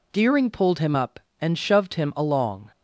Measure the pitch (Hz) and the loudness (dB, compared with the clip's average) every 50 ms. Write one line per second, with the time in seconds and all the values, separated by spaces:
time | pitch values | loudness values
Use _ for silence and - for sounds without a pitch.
0 | _ _ - 202 220 240 285 285 262 233 - - 196 180 180 151 160 151 147 135 | _ _ -2 0 2 2 2 2 0 -2 0 0 0 0 2 0 0 0 0 0
1 | 127 - _ - _ _ _ _ 151 165 170 - - - 202 202 196 180 - 170 | -2 -4 _ -20 _ _ _ _ -4 -4 -2 -4 0 2 2 2 2 0 -6 -4
2 | 151 143 139 143 151 151 143 135 123 110 98 95 104 101 _ _ | -4 -4 -4 -4 -2 0 0 0 0 -2 -4 -10 -14 -20 _ _